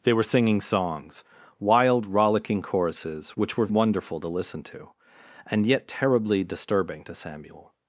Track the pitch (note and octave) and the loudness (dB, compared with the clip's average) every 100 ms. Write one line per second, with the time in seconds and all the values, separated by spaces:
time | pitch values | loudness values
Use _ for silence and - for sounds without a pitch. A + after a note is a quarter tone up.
0 | - A2+ A2 B2+ A2+ G#2 - G2+ F2+ D#2 | 4 2 2 2 4 0 0 -2 -2 -6
1 | C#2+ - _ - - _ G2+ A#2 B2+ B2 | -12 -20 _ -20 -20 _ 2 4 4 2
2 | G#2 G2+ G#2+ G#2+ - G#2 - F#2+ F2 D#2+ | 2 2 4 2 0 -4 0 0 0 -2
3 | E2 D#2 D2+ - G2+ - G#2 G#2+ A2 G2 | -10 -10 -10 -4 -2 0 2 2 2 0
4 | - E2 E2 F2 - D#2 - - - _ | -4 -8 -4 -6 -6 -10 -14 -18 -18 _
5 | _ - - - - A2 G#2+ C3 - - | _ -20 -20 -20 -4 0 2 2 -2 -2
6 | C3+ B2 G#2+ G2 F#2 F2 - G2+ E2+ D#2 | 2 2 2 0 0 -8 -2 -2 -2 -8
7 | D2+ E2 F2 D2+ D2 C#2 - _ | -14 -14 -12 -14 -16 -20 -20 _